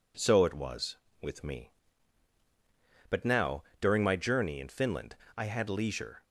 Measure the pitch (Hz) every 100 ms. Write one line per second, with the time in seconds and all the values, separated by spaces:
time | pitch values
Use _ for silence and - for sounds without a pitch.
0 | _ - - 104 87 73 67 60 - -
1 | _ _ 71 - 76 64 58 _ _ _
2 | _ _ _ _ _ _ _ _ _ _
3 | - 92 117 123 73 71 - _ 101 104
4 | 101 95 117 127 92 71 67 - 131 76
5 | - - - - 107 113 107 98 110 -
6 | 58 - _